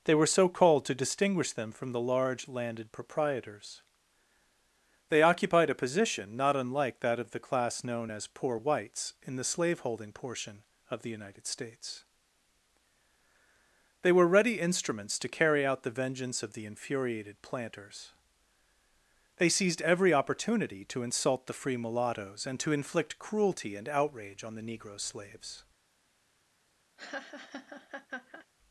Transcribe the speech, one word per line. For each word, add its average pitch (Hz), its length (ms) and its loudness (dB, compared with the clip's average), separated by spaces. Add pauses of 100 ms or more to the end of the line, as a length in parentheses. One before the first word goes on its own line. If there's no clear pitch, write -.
They 160 100 6
were 156 120 6
so 190 220 6
called 165 360 6
to 139 100 0
distinguish 175 560 0
them 110 200 -6
from 131 200 -8
the 120 80 -2
large 127 480 0
landed 117 440 -6
proprietors. 123 880 -6 (1300)
They 151 120 6
occupied 170 480 6
a 131 60 0
position 127 600 -2
not 139 200 2
unlike 131 460 -2
that 120 180 0
of 117 120 -8
the 120 80 -8
class 120 440 -2
known 117 280 -4
as 107 180 -10
"poor 127 280 -4
whites" 113 680 -4
in 131 120 -10
the 127 100 -6
slaveholding 123 680 -2
portion 110 500 -12 (260)
of 113 140 -6
the 120 80 -6
United 104 380 -12
States. - 560 -12 (2000)
They 180 100 6
were 180 160 8
ready 214 320 6
instruments 135 580 -2
to - 100 -4
carry 151 380 4
out 135 160 0
the 120 160 -6
vengeance 131 460 -4
of 104 80 -10
the 107 140 -10
infuriated 110 760 -6
planters. 110 680 -10 (1300)
They 175 100 6
seized 180 340 2
every 175 300 6
opportunity 135 720 0
to 123 160 -6
insult 127 440 0
the 123 60 -8
free 127 240 -4
mulattoes, 117 680 -4
and 131 140 -6
to 156 100 -2
inflict 151 480 -2
cruelty 196 560 -2
and 101 140 -8
outrage 139 560 -2
on 110 100 -10
the 110 240 -8
negro 104 220 -14
slaves. - 640 -12 (3000)